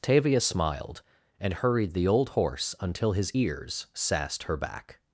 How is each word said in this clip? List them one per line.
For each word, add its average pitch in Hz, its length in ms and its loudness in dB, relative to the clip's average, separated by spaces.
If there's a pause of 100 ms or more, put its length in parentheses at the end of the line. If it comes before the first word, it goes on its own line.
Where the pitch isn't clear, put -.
Tavia 135 400 4
smiled, 73 600 -2 (380)
and 98 140 0
hurried 110 420 0
the 90 140 2
old 120 220 4
horse 80 500 -2
until 98 340 0
his 95 200 -2
ears 92 600 -2
"sassed - 520 -4
her 80 120 -2
back." - 420 -10 (160)